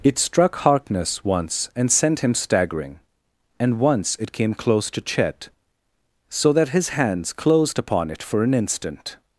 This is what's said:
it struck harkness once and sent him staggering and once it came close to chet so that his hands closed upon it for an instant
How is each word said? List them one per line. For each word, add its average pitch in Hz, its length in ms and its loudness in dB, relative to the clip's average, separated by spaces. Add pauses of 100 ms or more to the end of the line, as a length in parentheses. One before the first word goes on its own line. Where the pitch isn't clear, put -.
it 135 140 2
struck - 400 2
harkness 110 640 0
once 87 520 -2
and 123 160 0
sent 156 300 2
him 120 140 0
staggering 80 640 -2 (600)
and 120 200 2
once 127 400 2
it 110 120 -8
came 110 220 -2
close 107 380 0
to - 100 -6
chet - 480 -4 (800)
so - 220 2
that 151 180 2
his 170 200 0
hands 98 440 -2
closed 160 440 2
upon 85 320 -2
it 78 120 -10
for 107 220 -2
an 131 100 2
instant - 640 -4 (200)